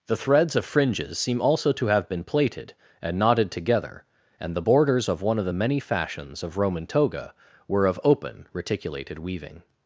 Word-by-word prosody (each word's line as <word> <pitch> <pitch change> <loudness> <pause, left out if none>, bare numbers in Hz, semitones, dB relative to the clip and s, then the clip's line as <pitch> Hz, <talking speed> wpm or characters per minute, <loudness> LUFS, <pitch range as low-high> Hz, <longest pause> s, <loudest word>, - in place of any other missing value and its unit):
The 115 - 0
threads 145 +3 +3
of - - +1
fringes 95 - 0
seem 120 -1 -1
also 150 -1 +3
to - - -3
have 105 -3 +2
been 90 -3 -5
plaited 145 +1 -1 0.3
and 85 +2 -4
knotted 110 -3 +4
together, 85 -1 -2 0.4
and 85 +1 -7
the 90 - -2
borders 130 - +4
of - - -2
one 110 +2 +1
of 105 - -1
the 90 - -2
many 115 +11 0
fashions 70 - -5
of 85 +2 -8
Roman 90 -5 -1
toga 145 -3 0 0.3
were 100 -1 +2
of 95 - 0
open 145 0 +1
reticulated 70 +3 -6
weaving. 90 -2 -10
100 Hz, 185 wpm, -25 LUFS, 85-135 Hz, 0.4 s, knotted